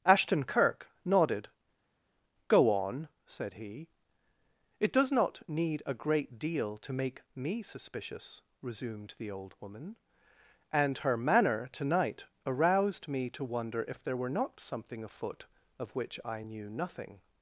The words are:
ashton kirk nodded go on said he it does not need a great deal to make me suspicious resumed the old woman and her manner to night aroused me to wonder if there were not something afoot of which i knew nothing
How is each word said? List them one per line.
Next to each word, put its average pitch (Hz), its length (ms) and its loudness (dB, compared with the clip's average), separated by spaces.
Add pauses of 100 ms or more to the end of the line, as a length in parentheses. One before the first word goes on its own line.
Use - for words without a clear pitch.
ashton 180 420 6
kirk - 440 2 (160)
nodded 160 440 2 (960)
go 151 240 8
on 104 380 0 (180)
said 104 280 -8
he 110 340 -12 (880)
it 214 140 0
does 262 180 4
not 247 380 2
need 156 380 0
a 139 80 -2
great 143 440 0
deal 123 420 -2
to - 120 -8
make 131 300 -2 (120)
me 175 280 -4
suspicious - 800 -12 (180)
resumed 110 580 -8
the 107 120 -6
old 95 320 -8
woman 113 340 -12 (760)
and 143 240 2
her 127 180 2
manner 131 520 4
to - 180 -6
night 147 400 0 (200)
aroused 180 600 2
me 131 220 -2
to 135 160 -6
wonder 113 420 -4
if - 160 -10
there 127 140 -2
were 127 120 -2
not 220 300 -4
something 113 460 -8
afoot - 420 -10 (320)
of - 160 -8
which - 320 -4
i 110 160 -6
knew 110 300 -10
nothing 120 500 -8 (220)